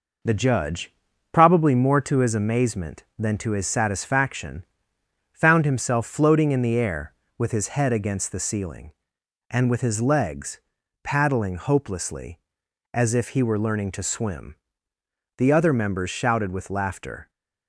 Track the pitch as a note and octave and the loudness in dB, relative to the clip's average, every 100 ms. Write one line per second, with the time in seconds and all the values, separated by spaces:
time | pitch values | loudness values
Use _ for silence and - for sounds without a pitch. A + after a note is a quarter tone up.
0 | _ _ A2+ G#2 B2 A2 D2+ F2 - _ | _ _ -2 0 2 2 -2 -6 -10 _
1 | _ _ _ - E3 F3+ D#3 B2 C3 C#3+ | _ _ _ 6 8 8 4 4 4 2
2 | - C3+ B2 A2 G#2 A#2 B2 G2 E2 - | 2 2 2 0 0 0 0 -2 -8 -10
3 | _ - A2 G#2 A#2 G#2 F#2 A#2+ G#2+ F#2+ | _ -4 -2 -2 -2 -2 -2 0 0 -2
4 | - C3+ C3+ - D2+ D2 - _ _ _ | -2 0 0 -6 -12 -14 -16 _ _ _
5 | _ _ _ _ D#3+ E3 D3+ C3 - A#2+ | _ _ _ _ 4 6 2 -2 0 -2
6 | - - D3+ D#3 D3+ C3 A#2+ A#2 A2+ D#2 | -2 0 4 4 4 2 0 0 0 -2
7 | D2 _ _ - A#2 A2+ - C#3+ C#3 A#2 | -8 _ _ -6 -2 -2 -4 -2 0 0
8 | G#2 G2 - F#2+ - G#2+ F#2 A#1+ C#2+ _ | -2 -4 -6 -6 -6 -4 -6 -10 -18 _
9 | _ _ _ _ _ A#2+ B2+ A#2+ B2 G#2 | _ _ _ _ _ 0 0 0 -2 0
10 | B2 D3 F#2+ C#2+ - - _ _ _ _ | 0 0 0 -6 -12 -16 _ _ _ _
11 | - C#3+ D3 B2+ G2+ F2+ - C#3+ - F#2 | -4 0 2 0 -2 -4 -2 -2 -2 -8
12 | - C#2+ B1 - _ _ _ _ _ - | -8 -10 -12 -16 _ _ _ _ _ 0
13 | A#2+ A#2+ - C#3 A#2 G#2 A2 G#2+ G2 F#2 | 2 0 0 -2 0 0 0 -2 -4 -6
14 | - - A2 D2+ A1 - _ _ _ _ | -8 -4 -6 -6 -14 -20 _ _ _ _
15 | _ _ _ - B2+ D#3 E3 B2 G#2 F#2+ | _ _ _ 0 2 4 4 2 0 -2
16 | F#2 - B2+ A#2 G2+ F#2 - G2 F#2+ - | -4 -2 0 0 -2 -6 -6 -4 -4 -6
17 | C2 A1+ - _ _ _ | -12 -14 -16 _ _ _